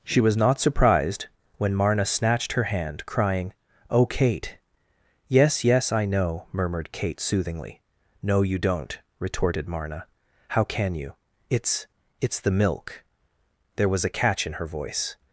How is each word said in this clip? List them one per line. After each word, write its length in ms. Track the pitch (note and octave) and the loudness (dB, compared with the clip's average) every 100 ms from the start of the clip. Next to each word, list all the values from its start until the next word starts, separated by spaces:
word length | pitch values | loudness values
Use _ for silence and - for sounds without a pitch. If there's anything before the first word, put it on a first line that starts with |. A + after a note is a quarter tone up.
She 160 | - B2+ | 2 2
was 160 | A2 | 4
not 240 | G#2+ A2 C3+ | 4 2 4
surprised 680 | D3+ - B2 E2+ D2 G2 - _ _ _ | 0 6 6 6 2 -6 -12 _ _ _
when 180 | G2+ | -2
Marna 300 | G2 G2+ G#2 | 2 2 2
snatched 480 | G2 - A2+ A#2 - | 0 0 0 0 -2
her 100 | - | -2
hand, 420 | G#2 G2+ D#2 D2+ | -2 -4 -4 -8
crying: 480 | - - G2+ F#2+ F#2 _ _ _ _ | -6 -2 0 0 -4 _ _ _ _
"Oh, 160 | A#2+ | 2
Kate!" 520 | B2 - C3 F#2 - - _ _ _ _ _ _ _ | 2 2 0 0 -8 -16 _ _ _ _ _ _ _
"Yes, 360 | B2+ D3+ - | 4 4 2
yes, 280 | A#2 B2+ - | 2 2 2
I 140 | A2 | -2
know," 420 | G2+ G2 F2+ E2 - | 0 0 0 -4 -6
murmured 400 | F#2+ F2+ E2+ D#2+ | -4 -2 -2 -6
Kate 280 | - F#2 - | -6 -6 -4
soothingly. 600 | - G2+ E2+ E2 G#1+ - _ _ _ _ | -2 -2 -2 -6 -10 -14 _ _ _ _
"No, 200 | G2+ G2+ | 0 2
you 160 | G2 F#2+ | 2 0
don't," 420 | F#2+ F2+ C2+ - _ _ | 0 -2 -6 -14 _ _
retorted 480 | F#2 - F2+ E2+ D#2 | -6 0 0 0 -4
Marna. 380 | E2 D#2 D#2 - _ _ _ _ | -6 -6 -10 -14 _ _ _ _
"How 160 | - | -2
can 300 | G#2 - G2 | 0 -2 -4
you? 200 | E2 C#2 - _ _ _ | -4 -8 -12 _ _ _
It's 360 | A#2+ - - - _ _ _ | -4 -2 -6 -10 _ _ _
it's 200 | B2 - | -6 -2
the 100 | G#2 | 0
milk." 520 | F#2+ G2+ C#2 - - _ _ _ _ _ _ _ - | 2 2 0 -10 -18 _ _ _ _ _ _ _ 0
There 120 | G2+ | 2
was 160 | F#2+ | 2
a 40 | F#2 | -2
catch 380 | - A2+ F#2+ - | 0 0 0 -6
in 60 | |
her 140 | D#2 E2 | -6 -8
voice. 500 | D#2+ C2+ - - - _ | -6 -6 -6 -8 -12 _